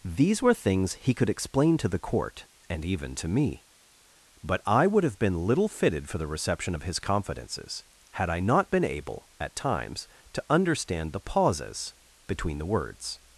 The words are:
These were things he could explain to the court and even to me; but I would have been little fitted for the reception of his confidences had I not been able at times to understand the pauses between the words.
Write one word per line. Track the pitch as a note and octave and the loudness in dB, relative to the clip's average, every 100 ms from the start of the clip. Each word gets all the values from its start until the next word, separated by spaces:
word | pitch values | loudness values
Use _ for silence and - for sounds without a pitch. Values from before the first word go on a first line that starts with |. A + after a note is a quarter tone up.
These | F#2+ E2 E3 G#3+ | -6 4 4 6
were | B3 | 4
things | A#3 G#2 F#2+ F#2+ | 4 4 4 2
he | - - | 0 -2
could | A#2+ G#2+ | 2 0
explain | G2 - C3 D#3 E3 | 0 0 4 4 4
to | G2+ | 0
the | F#2 | -2
court | - A2 A1+ - - _ _ | -2 -2 -2 -8 -20 _ _
and | E2 | -6
even | E2 F#2+ C2+ | -2 -4 -4
to | C2 E2 | -6 -2
me; | A2 C3 C2 _ _ _ _ _ _ _ _ | 0 0 -2 _ _ _ _ _ _ _ _
but | - F#2 | -4 -2
I | - A2+ F#3 | 4 4 6
would | G#3 | 4
have | E3 G2+ | 2 0
been | G#2 F2 | 0 2
little | F2+ C#3 G#3 | 2 2 2
fitted | - E3 D#2 C#2+ | 2 0 0 -4
for | D#2+ | -6
the | D#2 | -4
reception | D#2 - E2+ - | -4 -2 -2 -2
of | E2 | -4
his | E2 E2+ | -4 -6
confidences | - G2+ G2 B1 A#1 - - - - _ _ | -2 -2 -2 -8 -10 -12 -12 -14 -14 _ _
had | - F2 | -4 -2
I | E2+ | 0
not | F#2+ D#3 F#3+ | 2 2 2
been | F#3 | 0
able | C#3 D2 C#2+ - - _ | 0 -4 -8 -12 -14 _
at | D#2 | -10
times | - C#3+ F2 G#1+ - - - - | -6 -2 -2 -4 -10 -12 -20 -10
to | - - | -10 0
understand | D#3 F#3 D3 - E2+ D#2+ | 2 2 0 -2 -4 -4
the | D2 | -6
pauses | - G3 F3 D#2 G#1+ - - - _ _ - | -4 2 2 0 -6 -10 -12 -14 _ _ -8
between | - F2 D2 | -4 -4 -4
the | |
words. | D#2+ G#2 A#1+ - - - - | -2 -2 -4 -10 -12 -14 -18